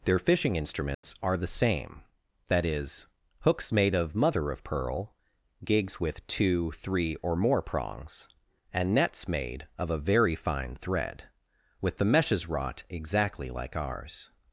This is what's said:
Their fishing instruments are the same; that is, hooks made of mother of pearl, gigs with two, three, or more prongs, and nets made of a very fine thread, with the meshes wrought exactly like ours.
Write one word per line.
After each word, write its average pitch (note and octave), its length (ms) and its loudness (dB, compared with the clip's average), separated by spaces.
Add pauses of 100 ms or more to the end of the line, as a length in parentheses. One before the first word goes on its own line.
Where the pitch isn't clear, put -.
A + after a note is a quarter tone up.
Their F#2 140 4
fishing D#3+ 360 2
instruments D2 640 -2
are F#2 160 0
the E2+ 80 0
same; - 560 0 (460)
that F2 180 2
is, D2 420 -2 (320)
hooks - 340 2
made G2 200 4
of E2+ 220 0
mother G#2 340 2
of C2+ 140 -6
pearl, C#2+ 500 -4 (520)
gigs G#2+ 340 2
with D#2+ 260 -2
two, F2 460 2
three, E2+ 460 -2
or E2+ 180 -2
more G#2+ 260 2
prongs, A#1+ 680 -6 (440)
and F#2 220 2
nets - 320 0
made C#2 400 -4 (100)
of E2+ 140 -4
a D#2+ 60 2
very F#2 400 4
fine C2+ 400 -4
thread, - 480 -4 (560)
with F#2 160 0
the G2+ 80 2
meshes A2 420 2
wrought C#2 420 -4
exactly E2+ 600 -2
like B1 240 -8
ours. D2 560 -6 (220)